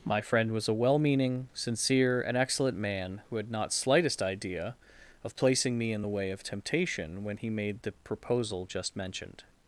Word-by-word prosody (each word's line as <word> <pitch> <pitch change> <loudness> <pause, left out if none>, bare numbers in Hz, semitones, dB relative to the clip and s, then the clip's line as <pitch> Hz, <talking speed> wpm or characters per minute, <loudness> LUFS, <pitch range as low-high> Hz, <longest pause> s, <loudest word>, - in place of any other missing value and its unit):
My 105 0 +1
friend 115 0 +2
was 110 0 -1
a 110 - +3
well 125 +6 +4
meaning, 130 -3 +2
sincere, 125 +2 +3
and 120 - -2
excellent 130 +1 +2
man, 100 -1 -4
who 115 - -4
had 110 +1 -6
not 110 -1 -2
slightest 140 0 +4
idea 95 0 -4 0.5
of - - -9
placing 130 -1 +3
me 115 -1 -1
in 105 -1 -4
the 105 - -4
way 100 -2 -2
of 95 0 -8
temptation 100 - -2
when 105 0 -5
he 115 0 -6
made 105 -2 -4
the - - -4
proposal 110 -7 -3
just 90 -1 -5
mentioned. 95 -1 -8
110 Hz, 185 wpm, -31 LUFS, 100-125 Hz, 0.5 s, well